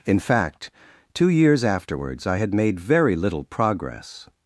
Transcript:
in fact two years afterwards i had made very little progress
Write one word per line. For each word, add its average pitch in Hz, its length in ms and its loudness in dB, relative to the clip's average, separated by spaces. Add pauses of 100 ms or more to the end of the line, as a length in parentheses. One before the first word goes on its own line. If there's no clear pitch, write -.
in 101 140 2
fact 95 520 -2 (440)
two 175 160 2
years 151 340 4
afterwards 71 600 -4
i 92 120 0
had 104 180 -2
made 104 260 0
very 123 360 2
little 82 280 -2
progress 80 840 -6 (180)